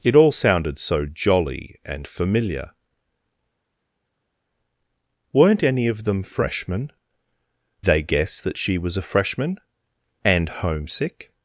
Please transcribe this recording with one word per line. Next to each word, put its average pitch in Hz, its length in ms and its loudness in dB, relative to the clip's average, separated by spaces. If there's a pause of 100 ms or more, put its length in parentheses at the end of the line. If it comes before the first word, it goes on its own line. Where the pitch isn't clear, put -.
It 123 120 2
all 156 160 8
sounded 82 480 0
so 76 260 -2
jolly 76 800 -2
and 73 220 -12
familiar. 92 640 -4 (2500)
Weren't 185 320 6
any 131 240 2
of 110 160 -4
them 98 200 0
freshmen? - 680 -4 (920)
They 80 200 4
guess 76 380 -2
that - 160 -6
she 92 220 -2
was 87 180 -4
a 95 60 -4
freshman 131 560 -2 (680)
"and 87 240 2
homesick"? - 840 -6 (120)